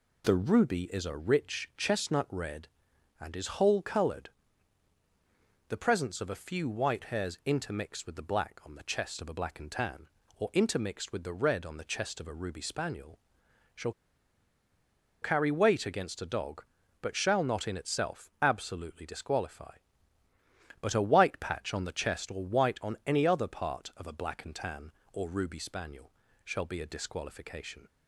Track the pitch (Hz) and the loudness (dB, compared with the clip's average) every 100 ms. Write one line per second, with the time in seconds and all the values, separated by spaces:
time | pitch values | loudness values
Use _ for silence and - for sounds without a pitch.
0 | _ _ - 92 107 233 160 90 90 95 | _ _ 4 4 6 6 6 2 -2 -2
1 | 85 73 85 143 - - - - - 208 | -2 -4 4 4 4 -8 -8 -4 0 0
2 | - 147 - 92 80 73 76 _ _ _ | 2 0 0 -4 -4 -6 -14 _ _ _
3 | _ _ 78 87 98 - 196 202 - 214 | _ _ -10 -8 -6 4 6 6 2 2
4 | 165 71 - _ _ _ _ _ _ _ | 2 0 -12 _ _ _ _ _ _ _
5 | _ _ _ _ _ _ _ - - 214 | _ _ _ _ _ _ _ -2 2 2
6 | 123 - 98 98 - 180 147 107 135 117 | 0 -4 -6 -8 -6 -4 -2 0 0 0
7 | - 113 92 85 - 143 - 104 104 - | -2 -2 -2 -2 0 0 0 -4 -4 -8
8 | - 80 80 101 - - - 71 - - | -10 -12 -2 0 0 -8 -16 -14 -6 -4
9 | 95 - 85 82 82 - 76 - 110 65 | -4 -8 -8 -4 -4 -6 -8 -4 -4 -6
10 | - _ _ _ - 175 226 143 101 - | -20 _ _ _ 2 4 4 2 0 -4
11 | - 98 85 87 147 104 85 76 - - | -6 -6 -6 0 2 2 -4 -10 -8 -6
12 | 110 - 80 78 90 76 - - 165 95 | -6 -6 -10 -6 -6 -6 -8 -4 -4 -6
13 | 71 85 _ _ _ _ _ - 120 - | -10 -20 _ _ _ _ _ -6 -6 -6
14 | _ _ _ _ _ _ _ _ _ _ | _ _ _ _ _ _ _ _ _ _
15 | _ _ - 151 147 151 214 170 104 95 | _ _ 0 4 4 6 6 4 0 -4
16 | 90 - 90 113 71 - - _ _ _ | -6 -8 -2 -2 -2 -8 -18 _ _ _
17 | 104 - - 202 143 107 - 95 - - | -4 0 4 4 4 0 0 -4 -4 -2
18 | 98 - - _ 143 117 - 90 82 - | -2 -4 -18 _ 4 4 -2 -6 -8 -10
19 | - - - 135 90 - - - _ _ | -12 -10 0 0 0 -10 -16 -18 _ _
20 | _ _ _ _ _ _ _ - 107 113 | _ _ _ _ _ _ _ -4 0 2
21 | 104 165 185 - - - - 101 90 - | 6 8 8 4 -6 -4 -2 -2 -2 0
22 | 113 90 - 95 92 117 131 - 104 110 | 0 0 -4 -6 2 4 4 2 -6 -4
23 | - 147 151 175 107 - 85 65 - - | 2 4 4 4 0 -2 -4 -4 -10 -12
24 | 82 76 85 78 78 76 90 71 78 _ | -12 -6 -6 -6 -12 -8 -6 -8 -12 _
25 | _ - 87 95 90 80 - 98 80 67 | _ -6 -2 0 -2 -4 -8 -8 -10 -12
26 | - _ _ _ - - 82 87 80 78 | -18 _ _ _ -6 -4 -4 -6 -6 -8
27 | - 87 73 - - 80 - - - _ | -6 -6 -8 -12 -12 -12 -12 -14 -20 _